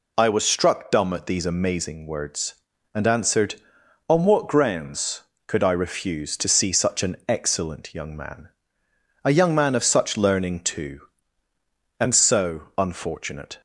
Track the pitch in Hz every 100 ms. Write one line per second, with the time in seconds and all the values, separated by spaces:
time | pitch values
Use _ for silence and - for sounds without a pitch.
0 | _ - 113 104 - - 175 - - 110
1 | 92 90 - 92 85 87 92 87 82 78
2 | 78 78 73 - - - _ _ _ 107
3 | 107 117 98 113 101 - _ _ _ _
4 | - 165 185 208 - 147 131 87 71 73
5 | - - _ _ - 107 98 90 90 -
6 | 95 80 73 - - - 98 87 101 -
7 | 92 - - - - - 80 73 - 82
8 | 76 76 71 73 76 _ _ _ _ _
9 | _ _ 139 147 180 151 143 127 - 135
10 | - - 101 95 92 87 - - 73 69
11 | - _ _ _ _ _ _ _ _ _
12 | 120 117 - 113 90 80 - - 95 82
13 | 87 78 - 71 - -